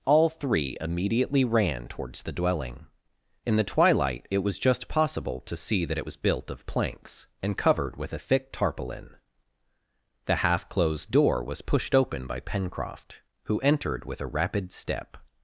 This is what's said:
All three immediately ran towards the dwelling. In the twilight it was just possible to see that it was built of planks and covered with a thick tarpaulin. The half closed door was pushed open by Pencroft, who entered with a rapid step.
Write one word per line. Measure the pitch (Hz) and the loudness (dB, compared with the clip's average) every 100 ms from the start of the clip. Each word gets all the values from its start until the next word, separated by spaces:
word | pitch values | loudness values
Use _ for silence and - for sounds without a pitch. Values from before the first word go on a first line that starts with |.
All | - 156 160 | 6 4 4
three | - 139 92 69 - | 0 2 2 2 -4
immediately | 80 87 98 117 123 139 | -4 0 2 2 2 2
ran | 123 113 92 64 57 | 4 4 2 0 -8
towards | - 64 - | -8 -4 -4
the | - | -4
dwelling. | 76 87 85 64 60 - _ _ _ _ _ | 0 0 0 -4 -8 -18 _ _ _ _ _
In | - | 0
the | 107 | 2
twilight | 104 - 180 113 67 62 - | 2 4 4 4 2 -2 -2
it | 98 | 0
was | 95 - | 0 2
just | 131 123 - | 2 2 0
possible | 156 143 - 69 65 | 0 0 -2 -4 -6
to | - 82 | -4 -2
see | - 101 | 0 0
that | 78 76 | 0 -2
it | |
was | - | -4
built | - 104 71 - | -2 0 0 -4
of | - | -8
planks | - 123 80 - - - - _ | -4 -2 -2 -4 -10 -10 -10 _
and | 101 101 | -4 0
covered | 165 110 67 65 | 2 2 -2 -4
with | 73 | -6
a | 76 | -6
thick | - 131 - | 0 0 0
tarpaulin. | - 92 - 65 53 52 - _ _ _ _ _ _ _ _ _ _ | -2 -2 0 -6 -8 -12 -20 _ _ _ _ _ _ _ _ _ _
The | - 87 | -2 0
half | 90 87 - | 2 0 0
closed | - 82 78 - | 0 2 0 0
door | 131 135 64 | 2 4 0
was | 62 - | -4 -6
pushed | - 131 - | 0 0 4
open | 135 131 67 64 | 2 2 -4 -6
by | 64 | -8
Pencroft, | - 98 92 - - - - - _ _ | -4 -2 -2 -4 -6 -8 -18 -20 _ _
who | - 107 | -2 2
entered | 139 147 80 62 | 2 2 0 -4
with | 65 - | -6 -6
a | 65 | -4
rapid | 73 90 101 90 | -2 0 0 -2
step. | - - 60 - - - _ | -4 -2 -4 -6 -18 -20 _